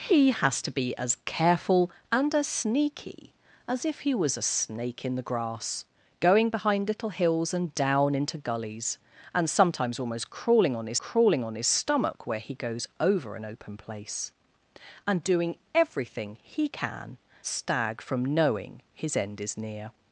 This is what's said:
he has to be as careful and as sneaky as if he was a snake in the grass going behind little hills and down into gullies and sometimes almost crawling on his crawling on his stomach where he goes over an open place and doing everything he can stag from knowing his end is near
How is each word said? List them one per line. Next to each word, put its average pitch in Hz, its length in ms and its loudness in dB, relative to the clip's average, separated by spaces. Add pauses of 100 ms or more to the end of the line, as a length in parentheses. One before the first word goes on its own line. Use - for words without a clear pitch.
he 285 240 6
has - 320 0
to - 80 -6
be 127 260 -2
as 123 280 -2
careful 175 640 2 (200)
and 277 220 2
as 294 140 0
sneaky - 840 -4 (360)
as 254 180 -4
if 311 140 -2
he 277 160 0
was 170 200 0
a 113 60 -6
snake 120 640 -4
in 127 100 -2
the 127 60 -2
grass 117 640 -6 (340)
going 214 300 4
behind 202 380 0
little 214 240 -4
hills 165 420 2
and 175 220 -2
down 139 400 4
into 143 240 -2
gullies 117 580 -6 (380)
and 170 120 2
sometimes 151 520 2
almost 120 320 -6
crawling 202 440 4
on 113 120 -6
his 117 120 -4
crawling 196 440 4
on 110 120 -4
his 113 120 -2
stomach - 600 0
where 113 120 -2
he 120 140 -8
goes 117 340 -6 (120)
over 151 360 2
an 107 100 -8
open 107 320 -12
place - 540 -10 (760)
and 185 160 0
doing 170 320 2 (180)
everything 120 680 0
he - 300 -4
can 117 480 -8 (280)
stag 117 560 -2
from 131 320 -2
knowing 107 480 0 (120)
his - 220 -6
end 101 240 -2
is 104 160 -6
near 107 360 -8 (200)